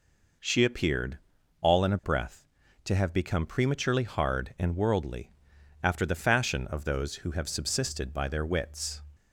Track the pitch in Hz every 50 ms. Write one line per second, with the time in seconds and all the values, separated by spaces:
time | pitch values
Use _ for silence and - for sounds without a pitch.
0 | _ _ _ _ _ _ _ _ - - - 120 120 120 120 - 95 80 69 62
1 | 60 67 - - _ _ _ _ _ _ _ _ - 82 87 90 95 95 101 98
2 | - - 78 65 58 - - - _ _ _ _ _ _ _ _ _ - 101 95
3 | 98 87 85 95 85 - - 85 80 - - - 127 131 143 - - 135 123 131
4 | 123 107 - - 76 65 65 65 65 - - - 92 87 85 90 104 113 110 95
5 | 76 65 60 62 64 - - _ _ - - - - - - - - 90 87 -
6 | 98 80 - - - 120 117 123 123 - - 67 62 - - 76 71 76 71 67
7 | 69 69 - - - 90 82 85 76 - - - 78 - - - 131 - - -
8 | 67 65 73 71 69 67 73 78 78 80 90 82 - - - - - - - -
9 | - - - - _ _